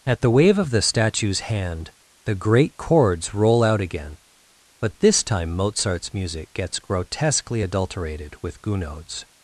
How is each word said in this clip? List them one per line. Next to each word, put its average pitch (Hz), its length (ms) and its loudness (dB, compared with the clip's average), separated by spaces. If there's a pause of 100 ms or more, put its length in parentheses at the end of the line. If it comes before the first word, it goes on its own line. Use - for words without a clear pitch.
At 127 160 0
the 123 100 4
wave 170 260 6
of 175 140 -2
the 110 100 2
statue's 110 600 0
hand 87 500 -6 (340)
the 107 100 -2
great 110 420 2
chords 101 560 2
roll 113 300 4
out 110 180 2
again 78 360 -8 (640)
but - 180 -6
this 208 240 4
time 85 320 -4
Mozart's 95 560 -2
music 85 420 -8
gets - 260 -6
grotesquely 113 840 -4
adulterated 87 840 -6
with 85 200 -10
Gounod's. 82 640 -6 (180)